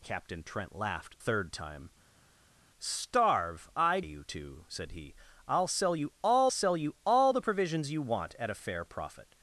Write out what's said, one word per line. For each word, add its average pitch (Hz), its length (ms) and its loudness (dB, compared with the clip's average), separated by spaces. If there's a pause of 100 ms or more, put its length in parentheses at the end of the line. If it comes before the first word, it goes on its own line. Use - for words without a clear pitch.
Captain 87 420 -8
Trent 98 320 -8
laughed 95 460 -6
third 104 340 0
time. 76 380 -10 (920)
"Starve? 101 960 2
I 170 240 4
you 76 240 -10
to," 69 440 -12
said 82 240 -10
he. 78 220 -14 (340)
"I'll 165 200 2
sell 175 280 0
you 147 200 -4 (100)
all 254 260 6
sell 185 280 2
you 151 300 -4
all 262 260 6
the 254 120 2
provisions 165 500 0
you 156 80 -2
want 110 360 -2
at 117 140 -2
a 98 100 -6
fair 87 240 -4
profit." - 580 -10